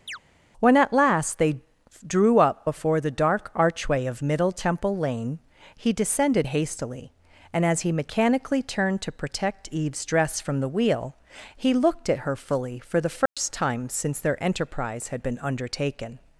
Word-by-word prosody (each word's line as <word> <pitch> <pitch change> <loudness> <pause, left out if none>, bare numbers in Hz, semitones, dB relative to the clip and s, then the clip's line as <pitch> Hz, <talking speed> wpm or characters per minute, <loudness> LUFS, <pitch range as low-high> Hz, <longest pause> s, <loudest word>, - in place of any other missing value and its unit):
When 245 +4 +8
at 275 -4 +5
last 270 - +4
they 150 -4 +1 0.4
drew 195 +7 +5
up - - +4
before 155 +1 0
the 155 0 -2
dark 155 +10 +1
archway 165 -5 +1
of 125 -1 -6
Middle 155 +6 +1
Temple 180 +2 -2
Lane, 130 -2 -3 0.4
he 230 -1 0
descended 220 - +2
hastily. 140 -3 -4 0.4
And 170 0 +2
as 165 -1 +2
he 175 - -1
mechanically 230 - +1
turned 195 -5 -1
to 160 - -6
protect 195 +7 -5
Eve's 155 -2 -4
dress 160 -1 +1
from 140 -2 -3
the 135 - -2
wheel, 195 - 0 0.4
he 260 0 +2
looked 330 +6 +1
at - - +2
her 140 -2 -3
fully 125 -2 -4
for 170 +6 -1
the 170 - -1
first 270 - -1
time 125 -1 -2
since 145 +1 -2
their 150 -3 -1
enterprise 150 -10 -3
had 130 -3 -7
been 120 -1 -5
undertaken. 130 -2 -5
160 Hz, 160 wpm, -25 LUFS, 140-195 Hz, 0.4 s, When